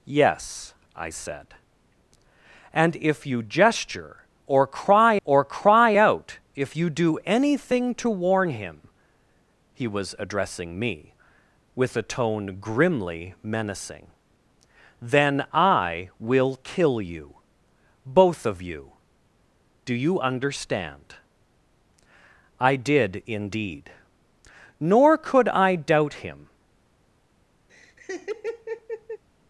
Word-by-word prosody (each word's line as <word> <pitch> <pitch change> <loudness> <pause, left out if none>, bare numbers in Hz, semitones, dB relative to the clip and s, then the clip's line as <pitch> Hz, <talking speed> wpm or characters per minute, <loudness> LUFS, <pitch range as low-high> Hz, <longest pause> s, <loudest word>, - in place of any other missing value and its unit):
"Yes," - - 0 0.2
I - - -9
said. - - -12 1.2
"And 160 +2 +2
if 155 -3 -2
you 125 -4 -4
gesture, 105 - 0 0.2
or 135 0 +3
cry 210 - +4
or 140 -1 +4
cry 220 +1 +5
out 210 -1 +3 0.2
if 140 +1 -6
you 170 +1 -1
do 160 0 0
anything 250 - 0
to 235 +1 -2
warn 190 -2 +1
him," 90 - -12 0.8
he 130 -4 -7
was 100 -4 -7
addressing 90 -3 -7
me, 105 -11 -7 0.6
with 125 -1 -2
a 115 - -1
tone 105 -4 -5
grimly 105 - -2
menacing 110 -3 -8 0.9
"then 140 +3 +2
I 90 - +2
will 130 +3 0
kill 130 - -1
you. 80 -5 -15 0.6
Both 170 +4 +3
of 90 -4 -4
you. 75 -6 -14 0.9
Do 125 - -5
you 155 +10 -1
understand?" 130 +2 -5 1.4
I 130 +2 +3
did 130 -7 +1
indeed. 105 -7 -8 0.9
Nor 245 - +6
could 265 -5 +2
I 190 0 +3
doubt 150 - 0
him. 75 -4 -15
130 Hz, 95 wpm, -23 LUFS, -, 1.4 s, Nor